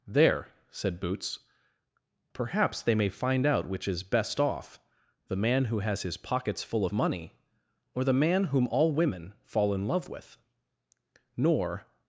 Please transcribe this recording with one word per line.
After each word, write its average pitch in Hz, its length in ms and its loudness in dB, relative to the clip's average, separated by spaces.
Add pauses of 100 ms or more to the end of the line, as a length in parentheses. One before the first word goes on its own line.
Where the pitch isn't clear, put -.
"There", 101 400 4 (240)
said 90 280 -2
Boots, - 400 -4 (920)
"perhaps 170 480 -2
they 113 140 2
may 104 140 4
find 131 360 0
out 123 220 0
which 92 200 -4
is 90 140 -2
best - 380 -2
off, 131 400 -2 (480)
the 98 80 -2
man 123 300 2
who 110 140 -2
has 101 220 -2
his 87 160 -6
pockets - 460 -4
full 104 240 -2
of 90 80 0
money, 104 480 -4 (560)
or 127 80 -2
the 131 100 2
man 165 320 2
whom 131 220 2
all 151 260 2
women 101 500 -2
fall 104 320 0
in 98 140 -2
love 165 220 -2
with." - 260 -12 (1040)
Nor 113 480 0 (240)